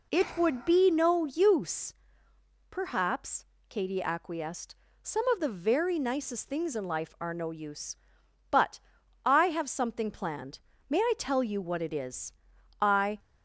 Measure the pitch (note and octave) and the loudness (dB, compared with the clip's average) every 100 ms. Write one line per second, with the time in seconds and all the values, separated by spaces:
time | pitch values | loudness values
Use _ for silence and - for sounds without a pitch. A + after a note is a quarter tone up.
0 | _ E4 F#4+ - E4+ B3+ E4+ F4 F#4+ D#4+ | _ 0 0 2 0 2 2 6 6 6
1 | E4 F4 D#4 D#4 G4+ E4 E3+ - - - | 4 2 0 4 6 4 0 -8 -10 -16
2 | _ _ _ _ _ _ _ - F#4 A3 | _ _ _ _ _ _ _ -8 -4 -2
3 | F3+ B3 - - _ _ _ F#3+ F#3+ F#3+ | 0 -2 -6 -14 _ _ _ -6 -4 -2
4 | D#3+ E3 - E3+ D#3 F3+ - - _ _ | -2 -4 -6 -8 -6 -10 -16 -20 _ _
5 | - G#4 B4+ G#4 D4 F#3 F3 C4 F4+ E4+ | -6 -2 0 0 -2 -2 0 2 0 -2
6 | B3+ C#4 - A#3+ - C#4+ E4+ A#3 F#3 D#3+ | -2 -4 -6 -10 -6 -4 -4 -4 -4 -4
7 | E3 _ E3+ E3+ E3 E3 D3+ D3 - - | -6 _ -8 -6 -6 -8 -10 -10 -12 -14
8 | _ _ _ _ _ C#4 E3+ - _ _ | _ _ _ _ _ 4 4 -2 _ _
9 | _ _ B3 C#4+ F4+ D#4+ C#4 - A#3+ A#3 | _ _ 2 4 4 0 -4 -2 -2 -2
10 | A3 - F3+ C#3+ C3 - _ _ _ D#4 | -6 -4 -6 -6 -10 -14 _ _ _ 0
11 | A#4 A4+ - C4+ A#3+ G3+ E3+ E3+ D#3+ D#3 | 2 0 0 0 0 -4 -4 -4 -2 -4
12 | B2+ - - - _ - _ _ G#3 G3+ | -6 -10 -14 -16 _ -20 _ _ 2 4
13 | G3+ G#3 _ _ | 2 -4 _ _